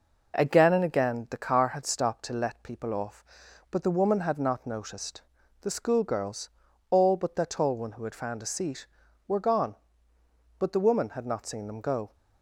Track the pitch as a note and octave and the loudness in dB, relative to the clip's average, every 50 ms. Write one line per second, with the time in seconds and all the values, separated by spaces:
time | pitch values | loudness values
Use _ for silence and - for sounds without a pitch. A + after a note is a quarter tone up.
0 | _ _ _ _ _ _ - - D3 C#3 - E3 D#3+ E3 F3+ F3+ F3+ E3 - C#3+ | _ _ _ _ _ _ 2 2 2 6 8 8 8 8 6 4 2 2 2 2
1 | C3 B2 A#2+ A#2 A2+ - - - - - C3 B2+ B2+ B2+ - C#3+ - - - - | 2 2 0 -4 -6 -8 -10 -10 -2 2 4 4 4 2 0 -8 -6 -6 -4 0
2 | C3 A#2 A2 _ - - B2 A#2 A#2+ A2 - _ _ - A#2+ - - A#2 A2 G2+ | 0 -2 -2 _ -10 -6 -4 -4 -4 -4 -6 _ _ -16 -12 -8 -6 -4 -2 -4
3 | G2+ G#2 - - _ _ - - - - - - _ _ - F3+ - F#3+ F3 F3+ | -4 -6 -10 -20 _ _ -20 -20 -20 -20 -20 -20 _ _ -6 -2 0 0 2 2
4 | G3 G#3 G#3+ G#3 F3 E3+ D3+ D3 C#3 C3 B2+ - _ B2+ A2+ A2 G2+ - - G2+ | 2 2 2 0 0 -2 -2 0 0 -2 -2 -2 _ -8 -8 -6 -8 -10 -12 -12
5 | - - _ - _ _ _ _ _ _ _ _ - G3+ - - _ A#3 A#3 A#3 | -12 -14 _ -16 _ _ _ _ _ _ _ _ -8 -8 -8 -6 _ 0 0 0
6 | G#3+ - B2+ G2+ G2 G2+ G#2+ - - - _ _ _ _ _ _ _ _ F#3 F#3 | 2 0 -2 -4 -4 -6 -8 -12 -14 -16 _ _ _ _ _ _ _ _ 4 6
7 | F#3 F#3+ F#3+ F#3+ - F3 - - E3+ - - - D#3 C#3 B2+ A2+ A#2 A2+ G#2+ A#2+ | 6 6 4 2 -2 -4 -2 -4 -4 -4 -2 0 0 0 0 -2 -6 -10 -8 -8
8 | A2+ A2 - - B2+ A#2 A#2+ A2 G#2+ - - - F#3+ D#3 C3 - - _ _ _ | -10 -10 -8 -8 -8 -8 -8 -8 -8 -8 -6 -4 -6 -6 -6 -8 -14 _ _ _
9 | _ _ _ _ _ - G3 G3+ F#3+ A3+ A3+ G#3+ D3+ G#2+ - _ _ _ _ _ | _ _ _ _ _ -4 -4 0 2 2 2 2 0 -2 -4 _ _ _ _ _
10 | _ _ _ _ _ _ _ _ _ _ _ _ F#3+ F3+ - F#3+ F#3+ A3 A#3 A3 | _ _ _ _ _ _ _ _ _ _ _ _ -4 0 0 2 4 4 4 2
11 | C3+ G#2+ - C3+ A#2 A#2+ A#2 G#2+ - - - A2 G#2 G#2 G#2+ A2 G#2+ C#3+ C3+ A#2 | 0 -2 -6 -8 -4 -4 -4 -4 -4 -10 -10 -8 -8 -8 -10 -6 -4 -2 -2 -2
12 | G#2+ G2+ _ _ _ _ _ _ | -4 -8 _ _ _ _ _ _